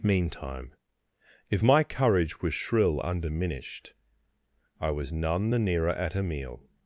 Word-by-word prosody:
Meantime, 85 -10 -1 0.8
if 105 - 0
my 135 +7 +7
courage 110 - +1
was - - -1
shrill 95 -11 +2
undiminished, 85 -3 -4 0.9
I 80 0 -1
was 75 0 -4
none 85 +7 0
the 120 - +2
nearer 85 -5 +1
at 90 -1 -3
a 95 - 0
meal. 70 -7 -6
85 Hz, 130 wpm, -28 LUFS, 75-100 Hz, 0.9 s, my